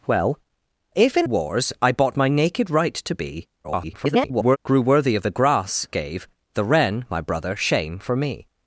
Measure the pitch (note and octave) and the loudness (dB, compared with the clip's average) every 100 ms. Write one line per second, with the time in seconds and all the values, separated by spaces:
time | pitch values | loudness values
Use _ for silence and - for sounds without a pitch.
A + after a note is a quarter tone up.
0 | - G#2+ F#2 D3 _ _ _ _ _ - | 0 0 0 -2 _ _ _ _ _ 2
1 | B3+ E4+ E4+ G#2 D2+ G2+ B2+ - B2 B2+ | 2 2 0 0 0 -2 -4 0 0 2
2 | C3+ C#3 C3+ C#3+ D#3+ - G3+ D#3 E3 - | 0 2 2 2 0 0 0 0 0 -4
3 | - F2+ C#2+ D#2 - _ D2+ F2+ D#2+ - | -8 -6 -6 -8 -14 _ -6 -6 -6 -4
4 | C#3+ D3+ - A#2+ A#2 C3+ - C3+ B2 C#3+ | 0 0 2 2 2 2 2 2 4 4
5 | C3+ G#2+ G2+ F2+ C3+ B2+ F#2+ - - - | 4 0 -2 0 2 2 -2 -6 -4 -6
6 | D2 F2 - _ _ - G#2 D#3+ A2+ G#2+ | -6 -8 -10 _ _ -4 2 2 2 -2
7 | B2 E2+ D#2+ E2 - - - C3+ D#2+ F2+ | -4 -6 -4 -4 -4 -4 -2 -2 -2 -8
8 | - B2 C#3+ A2+ - _ | -4 -2 -4 -8 -16 _